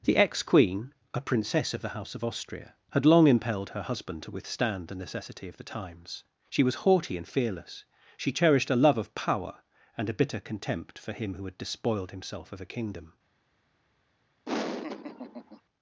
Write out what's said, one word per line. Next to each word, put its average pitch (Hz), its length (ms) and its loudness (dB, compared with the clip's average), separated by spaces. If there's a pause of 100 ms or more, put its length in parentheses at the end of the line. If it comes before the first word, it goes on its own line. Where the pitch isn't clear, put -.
The - 140 4
ex - 240 2
queen, 113 540 4 (180)
a 135 80 -2
princess 127 540 0
of - 80 -8
the 110 100 -6
house 104 220 -10
of 117 80 -6
Austria, - 500 -8 (200)
had 123 120 2
long 165 220 10
impelled 113 420 2
her 101 140 -6
husband 80 400 -8
to - 80 -12
withstand 98 560 -4
the 98 80 -10
necessity 92 520 -10
of 87 100 -14
the - 60 -14
times. 85 600 -12 (260)
She - 140 2
was 123 260 0
haughty 170 280 2
and 85 100 -8
fearless; 110 580 -4 (320)
she - 140 -2
cherished 147 400 4
a 123 100 4
love 139 160 6
of 104 160 -6
power, 95 480 -4 (340)
and 107 140 -2
a 110 80 -6
bitter 135 220 0
contempt - 580 -6
for - 160 -10
him 98 220 -6
who 95 100 -8
had 92 140 -10
despoiled 104 500 -4
himself 92 420 -12
of 95 80 -12
a 95 60 -10
kingdom. 92 480 -8 (2750)